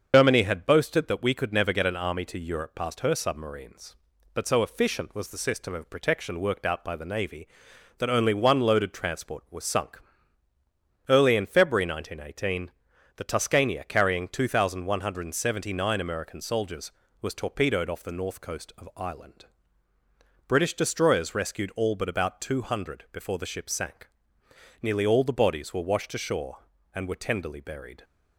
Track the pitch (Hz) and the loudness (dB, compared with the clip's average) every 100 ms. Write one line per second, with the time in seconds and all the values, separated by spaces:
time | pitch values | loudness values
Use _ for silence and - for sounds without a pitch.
0 | _ 135 135 127 98 98 - 156 - 165 | _ 8 10 6 4 0 4 4 6 0
1 | 151 101 123 131 120 107 101 95 92 90 | 0 -2 0 0 0 2 2 2 0 0
2 | 90 90 90 95 82 80 78 - 82 - | -2 -2 -4 -8 -6 -6 -6 -8 -8 -4
3 | 131 156 98 76 76 69 62 - - _ | -2 -2 -2 -6 -8 -12 -14 -20 -20 _
4 | _ _ _ - - 127 104 - - - | _ _ _ -6 2 2 2 0 0 0
5 | 82 104 98 - - 110 - 87 80 90 | -8 -8 -8 -4 -4 -4 -6 -8 -10 -4
6 | - 160 - 85 98 95 90 87 - 82 | -2 -2 -4 -2 -2 -2 -2 -4 -4 -8
7 | 82 107 95 78 - _ - - _ _ | -6 -4 -6 -8 -18 _ -20 -20 _ _
8 | 123 123 113 104 123 139 113 107 98 - | 0 4 4 6 4 6 6 4 2 -4
9 | 90 82 - 76 _ 82 - 101 73 - | -6 -6 -10 -14 _ -10 -2 -2 -4 -16
10 | _ _ _ _ _ _ _ _ _ _ | _ _ _ _ _ _ _ _ _ _
11 | - 135 135 110 95 180 180 113 87 78 | 4 6 6 4 4 4 6 4 0 -4
12 | 76 82 76 - 101 90 90 _ _ _ | -8 -12 -14 -6 -2 -2 -4 _ _ _
13 | _ - - 110 - 143 135 73 - 110 | _ -14 -2 -2 2 2 2 -2 -2 2
14 | 98 90 90 - 127 117 98 92 90 98 | 4 2 -2 -2 0 2 0 -2 -4 -2
15 | 101 90 85 - 120 107 101 92 101 104 | -2 -6 -8 -4 -2 -4 -4 -2 0 0
16 | 85 82 78 123 - 117 95 78 - _ | -2 -6 -8 -12 -4 -4 -2 -8 -12 _
17 | _ _ 98 - 98 - 139 98 85 85 | _ _ -8 -6 -8 0 0 0 -2 -6
18 | - 87 95 - - 80 - - 87 - | -8 -6 -6 -8 -10 -10 -12 -18 -20 -10
19 | 92 73 - _ - _ _ _ _ _ | -10 -10 -18 _ -20 _ _ _ _ _
20 | _ _ _ _ _ 135 170 - 165 - | _ _ _ _ _ 2 2 -2 -6 2
21 | 165 101 80 107 92 - 98 - 110 101 | 2 2 0 -4 -6 -6 -8 -2 -2 -2
22 | 92 87 92 _ - 135 113 113 85 69 | -4 -2 -2 _ -4 -4 -2 -6 -6 -12
23 | - - - 90 85 90 - - 87 _ | -14 -12 -8 -6 -6 -10 -8 -6 -6 _
24 | - _ _ _ _ - - _ 113 104 | -20 _ _ _ _ -20 -20 _ -2 2
25 | 104 117 135 123 104 78 71 92 85 104 | 4 4 2 2 2 2 -6 -6 0 -2
26 | - 123 - 92 67 - _ _ _ 95 | -2 -10 -6 -6 -6 -14 _ _ _ -8
27 | 92 90 - 110 80 73 78 73 62 - | -8 -6 -4 -4 -4 -10 -12 -12 -14 -20
28 | - _ _ | -20 _ _